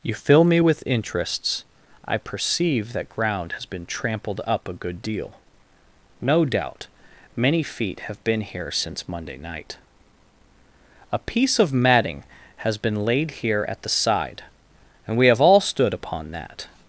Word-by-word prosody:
"You 110 - -4
fill 145 +7 +6
me 170 0 +5
with 160 -2 +4
interests, 115 -5 -2 0.4
I - - -1
perceive 125 -10 -1
that - - -6
ground 105 -6 -3
has - - -7
been 90 -3 -10
trampled 110 -2 -5
up 115 -4 -2
a 90 - -7
good 90 0 -9
deal. 110 -1 -7 0.8
No 155 +6 +3
doubt 135 - -4 0.5
many 140 +8 +2
feet 110 -9 -6
have 105 - -11
been 110 -1 0
here 100 - -9
since - - -3
Monday 85 -3 -9
night." 80 0 -11 1.4
"A - - 0
piece 260 +1 +1
of 175 -11 +4
matting 125 -2 +4 0.3
has 110 -1 -2
been 105 -1 -2
laid 140 +7 0
here 110 -6 -1
at - - -8
the - - -7
side, - - +1 0.6
and 110 +1 -3
we 125 0 +7
have 120 +2 +6
all 195 +5 +9
stood - - +1
upon 80 0 -8
that." 75 -6 -11
115 Hz, 155 wpm, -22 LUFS, 100-145 Hz, 1.4 s, all